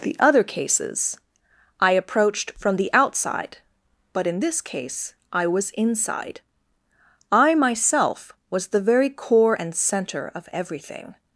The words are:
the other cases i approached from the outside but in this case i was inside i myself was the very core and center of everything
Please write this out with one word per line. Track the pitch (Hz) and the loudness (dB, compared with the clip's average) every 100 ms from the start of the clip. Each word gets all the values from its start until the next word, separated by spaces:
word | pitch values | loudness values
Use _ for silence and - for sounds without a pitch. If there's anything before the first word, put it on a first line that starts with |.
the | - - | -6 2
other | 277 285 | 4 4
cases | - - 139 - - - - - _ _ _ _ _ _ | 2 -6 -4 -2 -2 -4 -6 -8 _ _ _ _ _ _
i | 185 | 2
approached | 185 185 220 208 208 - - | 2 0 2 2 0 -10 -4
from | 208 185 | -2 0
the | 196 | 2
outside | 240 277 - - - - - _ _ _ _ _ | 2 2 -2 -4 -4 -8 -14 _ _ _ _ _
but | 185 180 | -4 -2
in | 180 | -2
this | 330 320 | -2 -4
case | - 143 127 - - _ _ | -8 -10 -8 -10 -12 _ _
i | 180 170 | -2 0
was | 185 190 | 0 -2
inside | - 226 220 - - - - _ _ _ _ _ _ _ _ _ | -2 -2 -2 -4 -6 -10 -14 _ _ _ _ _ _ _ _ _
i | 214 294 | 4 4
myself | 320 262 226 - 302 165 - - - _ | 4 2 0 0 2 0 -2 -14 -20 _
was | 185 185 | -6 0
the | 208 | 0
very | 196 247 277 | 4 2 2
core | 277 - 226 226 | -4 4 6 6
and | 220 165 | 2 -4
center | - - 196 185 147 - | -2 0 -2 -4 -8 -8
of | 175 - | -12 -8
everything | 165 180 147 - - - - _ | -8 -6 -10 -12 -16 -16 -20 _